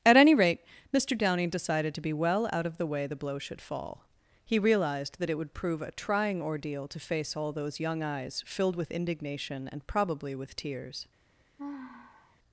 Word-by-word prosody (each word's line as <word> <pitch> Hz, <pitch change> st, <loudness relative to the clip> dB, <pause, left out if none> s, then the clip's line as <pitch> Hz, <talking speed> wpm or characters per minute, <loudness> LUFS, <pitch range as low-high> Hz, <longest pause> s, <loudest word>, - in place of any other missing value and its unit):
At 235 Hz, +2 st, +11 dB
any 290 Hz, +3 st, +13 dB
rate, 175 Hz, -, +6 dB, 0.3 s
Mister 270 Hz, -1 st, +3 dB
Downing 180 Hz, -7 st, +2 dB
decided 155 Hz, -3 st, 0 dB
to 165 Hz, -, -7 dB
be 155 Hz, -, -2 dB
well 170 Hz, +8 st, +2 dB
out 170 Hz, -, -1 dB
of 165 Hz, -1 st, -4 dB
the 170 Hz, -, -1 dB
way 145 Hz, -2 st, -2 dB
the 150 Hz, +1 st, -6 dB
blow 140 Hz, 0 st, -5 dB
should 140 Hz, -, -9 dB
fall; -, -, -9 dB, 0.4 s
he 225 Hz, -, +2 dB
realized 175 Hz, -10 st, +2 dB
that 175 Hz, -2 st, -2 dB
it 160 Hz, -, 0 dB
would 160 Hz, -1 st, -7 dB
prove 165 Hz, -4 st, -3 dB
a -, -, -8 dB
trying 205 Hz, -3 st, 0 dB
ordeal 150 Hz, -2 st, -5 dB
to 160 Hz, -, -10 dB
face 155 Hz, 0 st, -3 dB
all 150 Hz, 0 st, -3 dB
those 145 Hz, -1 st, -5 dB
young 160 Hz, 0 st, -2 dB
eyes 145 Hz, -3 st, -4 dB
filled 190 Hz, -2 st, 0 dB
with 170 Hz, -4 st, -4 dB
indignation 145 Hz, -5 st, -5 dB
and 145 Hz, -1 st, -11 dB
probably 160 Hz, -9 st, -1 dB
with 135 Hz, 0 st, -10 dB
tears. 140 Hz, -5 st, -7 dB
160 Hz, 185 wpm, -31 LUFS, 145-180 Hz, 0.4 s, any